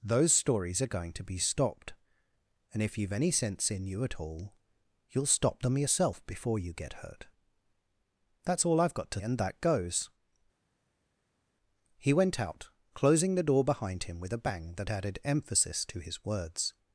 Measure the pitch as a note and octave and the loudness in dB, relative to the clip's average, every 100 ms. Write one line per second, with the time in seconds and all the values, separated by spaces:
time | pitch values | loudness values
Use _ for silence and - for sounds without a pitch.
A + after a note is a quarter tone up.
0 | G2+ A#2 E3 - - A2 F2+ F2+ C3 F#2 | 2 4 6 4 4 0 0 -2 -2 -2
1 | E2+ - F#2 F#2 - - B2+ - - - | -6 -8 -8 -4 -2 2 0 -2 -18 -20
2 | _ _ _ _ _ _ _ A2 G#2+ - | _ _ _ _ _ _ _ -2 -2 -2
3 | G2+ G2+ E3 - A2 F#2 - G2 F#2+ F#2+ | -4 0 2 2 -2 -2 -2 -2 -4 -4
4 | B2+ - D#2+ D#2+ G2+ _ _ _ _ _ | -4 -4 -8 -8 -12 _ _ _ _ _
5 | _ B2+ C#3 - B2+ - B2 C3+ C#3+ - | _ -2 2 4 2 2 0 2 2 2
6 | F3 F2 - G2 A#2+ A2 F2 E2+ D#2 - | 2 0 -8 -4 -2 0 -2 -8 -12 -10
7 | - - - _ _ _ _ _ _ _ | -14 -14 -20 _ _ _ _ _ _ _
8 | _ _ _ _ - F3 E3+ D#3+ E3+ - | _ _ _ _ -4 0 4 4 4 0
9 | - G2+ G#2+ B2 F#2+ - E3+ C3+ F2 - | -6 -6 -2 0 -2 0 2 2 0 -4
10 | - _ _ _ _ _ _ _ _ _ | -6 _ _ _ _ _ _ _ _ _
11 | _ _ _ _ _ _ _ _ _ _ | _ _ _ _ _ _ _ _ _ _
12 | C#3+ D3 F#3+ - F#2 - - _ _ - | 2 4 4 2 -6 -8 -18 _ _ 2
13 | C3+ D#3 F#3+ F#3 D#3 C3+ C3+ - G2 F2+ | 4 6 4 2 4 4 4 0 -2 -4
14 | - E2+ F#2 A#2 - F#2 E2 F2 G2 G#2 | -6 -8 -6 -4 -4 -4 -8 -6 -4 -2
15 | G2+ F#2+ C#3+ D3 - - - - - F2 | -4 -4 0 0 2 0 0 -2 -6 -8
16 | D#2 - - G#2+ E2 - - _ _ | -10 -8 -4 -4 -4 -6 -6 _ _